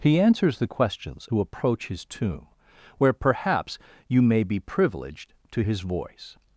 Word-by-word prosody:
He 150 +3 +5
answers 195 - +4
the - - -1
questions - - -3
who 110 - -1
approach 120 +3 -2
his 90 -3 -9
tomb, - - -6 0.5
where 135 -1 +6
perhaps - - 0 0.3
you 125 0 +5
may 115 -2 +5
be 100 0 -3
privileged 90 - -3 0.2
to 115 - -1
his 105 -2 -2
voice." 90 -2 -8
115 Hz, 155 wpm, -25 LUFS, 100-135 Hz, 0.5 s, where